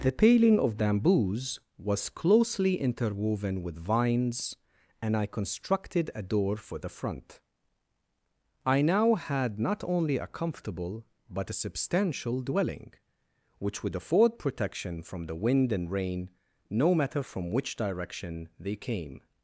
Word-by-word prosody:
The 130 - +3
paling 225 - +7
of 110 -2 +1
bamboos 110 - +2 0.2
was 100 0 -1
closely 195 -1 +3
interwoven 105 -6 -1
with 85 -2 -7
vines, 120 +6 +1 0.5
and 110 -1 +1
I 105 - +1
constructed 165 - -2
a 110 - -5
door 100 +1 0
for 105 0 -9
the - - -7
front. - - -8 1.2
I 135 +1 +4
now 210 +9 +5
had 135 - -2
not 205 - -1
only 170 -5 +1
a - - -3
comfortable 105 - -6 0.3
but 95 -1 -5
a - - -3
substantial 155 -10 -1
dwelling, 135 +10 -2 0.6
which - - -4
would - - -2
afford 235 +1 +4
protection 100 - -4
from 85 -1 -8
the 80 0 -6
wind 125 +6 +3
and 90 -3 -3
rain, 90 -2 -3 0.4
no 145 - +4
matter 145 -2 +1
from 90 -9 -6
which 135 +4 -1
direction 90 -4 -5
they 100 +5 -5
came. 85 - -6
115 Hz, 135 wpm, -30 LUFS, 100-155 Hz, 1.2 s, paling